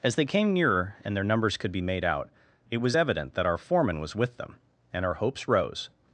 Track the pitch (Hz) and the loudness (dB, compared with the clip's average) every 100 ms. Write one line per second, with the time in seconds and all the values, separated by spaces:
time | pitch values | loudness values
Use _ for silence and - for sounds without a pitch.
0 | 127 139 143 202 214 180 156 90 92 - | 0 0 0 2 2 2 4 2 0 -6
1 | 104 101 98 113 110 - 104 92 90 92 | -4 -2 2 2 2 0 -4 -2 -2 0
2 | 87 73 - _ _ _ _ 117 123 160 | 0 -2 -4 _ _ _ _ -2 2 2
3 | 156 82 71 - 90 85 - 175 123 78 | 2 0 -2 -2 0 0 0 2 2 0
4 | 78 101 123 - - - _ _ _ 90 | -4 -2 -4 -4 -16 -16 _ _ _ -4
5 | 90 85 110 139 - 104 73 - - _ | -2 -2 -4 -4 2 2 2 -6 -14 _
6 | _ | _